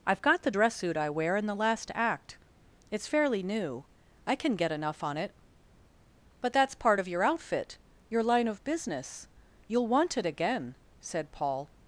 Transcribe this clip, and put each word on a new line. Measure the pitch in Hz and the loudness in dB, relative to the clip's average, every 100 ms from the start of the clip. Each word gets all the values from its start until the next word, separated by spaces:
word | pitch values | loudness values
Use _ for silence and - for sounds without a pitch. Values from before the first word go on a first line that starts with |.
| - | 0
"I've | 190 | 2
got | 285 339 | 2 2
the | 277 | 2
dress | 202 226 | 4 2
suit | - 175 156 | 2 -2 0
I | 151 | -2
wear | 151 160 202 | 0 0 0
in | 208 | -2
the | |
last | 202 220 226 - | 0 0 0 -4
act. | - 233 160 - - - - - - - | -2 -2 -2 -8 -20 -20 -20 -20 -20 -8
It's | 214 - | -8 -2
fairly | 302 294 208 | 2 2 0
new. | 185 220 170 123 - - _ - - | -2 -2 -2 -6 -12 -20 _ -10 -4
I | |
can | 269 311 | 0 0
get | 190 165 | 0 0
enough | 151 151 156 | 0 -4 -4
on | 156 147 | -4 -4
it." | 185 - - _ _ - - - - _ - - | -6 -10 -20 _ _ -20 -20 -20 -20 _ -20 -6
"But | 247 | 0
that's | 269 269 | 2 2
part | - 240 202 | 2 4 4
of | 180 | 2
your | 175 | 0
outfit | 220 330 - 147 - - - - _ | 2 0 -2 -2 -2 -12 -20 -20 _
your | 233 | 0
line | 226 240 233 | 4 4 2
of | 202 | -2
business; | - 320 - 143 - - - - - - - | -4 -4 -4 -6 -8 -16 -18 -20 -20 -20 -2
you'll | 233 233 | 0 2
want | 254 349 247 | 2 2 0
it | 180 | -2
again," | 151 170 240 123 131 - - | 0 0 0 -6 -12 -20 -20
said | - 170 151 | -6 -6 -6
Paul. | - 143 135 147 - | -4 -2 -2 -6 -18